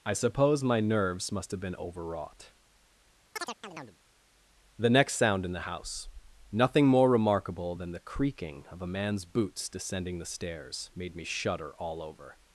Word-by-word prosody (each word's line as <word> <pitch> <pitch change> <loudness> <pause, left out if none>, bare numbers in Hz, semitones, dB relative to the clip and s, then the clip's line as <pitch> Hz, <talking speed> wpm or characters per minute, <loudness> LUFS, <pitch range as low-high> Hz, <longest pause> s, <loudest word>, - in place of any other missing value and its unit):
I 105 - -1
suppose 140 +7 +3
my 120 -3 +4
nerves 105 -3 +1
must 95 -1 -6
have 100 - -5
been 90 -1 -6
overwrought. 85 -2 -10 2.2
The 120 +2 +3
next 135 +3 +7
sound 100 -6 +3
in 90 - -5
the 90 - -6
house - - -7 0.4
nothing 130 +7 +5
more 130 -1 +8
remarkable 95 -6 +2
than 85 0 -9
the 85 - -9
creaking 90 - -5
of 85 +3 -16
a 90 - -7
man's 100 +1 -3
boots 100 +3 -2
descending 90 -2 -6
the 85 - -10
stairs 85 -3 -7
made 90 -1 -9
me 80 - -10
shudder - - -3
all 80 -1 -7
over. 80 -1 -14
95 Hz, 155 wpm, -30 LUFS, 85-115 Hz, 2.2 s, more